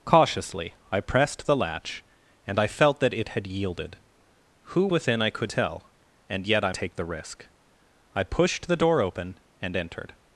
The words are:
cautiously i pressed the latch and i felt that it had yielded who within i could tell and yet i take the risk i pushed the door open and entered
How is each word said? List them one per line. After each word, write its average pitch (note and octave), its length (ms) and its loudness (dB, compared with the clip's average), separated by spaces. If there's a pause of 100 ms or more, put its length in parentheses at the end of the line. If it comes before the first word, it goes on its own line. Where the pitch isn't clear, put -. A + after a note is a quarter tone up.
cautiously F#2 680 2 (160)
i G2 80 2
pressed - 460 0
the D3 100 4
latch E2 480 -6 (440)
and G2+ 120 0
i G#2+ 80 2
felt D3 320 2
that B2+ 140 2
it G#2+ 160 -4
had G2 180 -6
yielded F#2 500 -6 (640)
who F#3+ 300 0
within B2+ 300 2
i A2 100 2
could G#2+ 200 -4
tell F2 420 -2 (380)
and F#2+ 180 -4
yet G#2+ 180 4
i F#2 100 0
take - 220 -6
the F#2+ 80 -4
risk E2 440 -10 (640)
i G3 100 0
pushed - 440 0
the F3 80 2
door E3 240 2
open F2+ 400 -4 (200)
and F#2 160 -4
entered - 380 -6 (220)